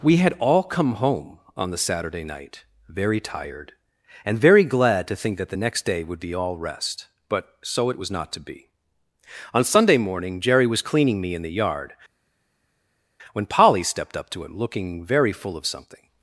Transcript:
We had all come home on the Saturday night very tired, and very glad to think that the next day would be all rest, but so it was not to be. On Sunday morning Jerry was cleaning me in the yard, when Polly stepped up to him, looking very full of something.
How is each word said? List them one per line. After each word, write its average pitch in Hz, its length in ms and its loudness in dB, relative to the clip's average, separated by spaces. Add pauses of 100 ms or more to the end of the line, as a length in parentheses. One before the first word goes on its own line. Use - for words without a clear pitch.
We 165 140 6
had 180 220 4
all 151 240 4
come 151 300 0
home 110 440 -2 (180)
on 92 140 -4
the 90 80 -6
Saturday 85 460 -4
night 73 400 -14 (260)
very 104 320 -2
tired, 73 500 -12 (540)
and 107 120 -2
very 180 280 8
glad 120 420 2
to 104 80 -4
think 101 220 -4
that 95 100 -6
the - 100 -6
next 110 300 -4
day 87 180 -2
would 82 180 -8
be 85 120 -8
all 90 240 -4
rest, - 520 -10 (200)
but - 360 -4
so 123 260 -2
it - 80 -6
was 92 140 -8
not 85 200 -6
to 85 80 -12
be. - 280 -16 (880)
On 123 80 4
Sunday 208 340 6
morning 92 420 -4
Jerry 127 280 4
was 113 160 -2
cleaning 135 360 2
me 90 140 -4
in 85 80 -6
the 82 100 -8
yard, 82 420 -4 (1400)
when 104 120 -2
Polly 151 380 6
stepped - 320 -6
up 73 140 -8
to 85 160 -10
him, 85 100 -16
looking 92 480 -6
very 117 300 2
full 92 240 -8
of 78 80 -12
something. - 440 -10 (140)